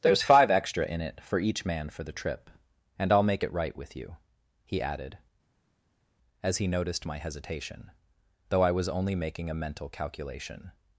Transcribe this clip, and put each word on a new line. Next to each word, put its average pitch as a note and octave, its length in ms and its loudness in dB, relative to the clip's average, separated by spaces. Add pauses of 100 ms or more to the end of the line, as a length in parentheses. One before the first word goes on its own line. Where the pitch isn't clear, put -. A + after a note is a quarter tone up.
"'There's D#3+ 200 4
five C#3 260 8
extra F#2 340 2
in E2 160 -4
it D#2+ 220 -8
for - 180 -2
each G#2+ 240 0
man D#2+ 240 -2
for - 160 -10
the D2 100 -10
trip, - 360 -6 (480)
and F#2+ 140 0
I'll G2+ 120 8
make G2+ 220 0
it - 80 -4
right E2 240 -4
with - 220 -14
you,' C2 180 -12 (480)
he - 180 -4
added, C2+ 360 -6 (1300)
as F#2+ 140 0
he G2 100 0
noticed F2 400 -2
my D2+ 100 -6
hesitation, D2+ 760 -10 (560)
though F#2 140 4
I F2+ 100 6
was F#2 160 0
only F#2+ 260 0
making E2 340 -4
a D#2 60 -4
mental D2+ 340 -6
calculation. D2 840 -10 (260)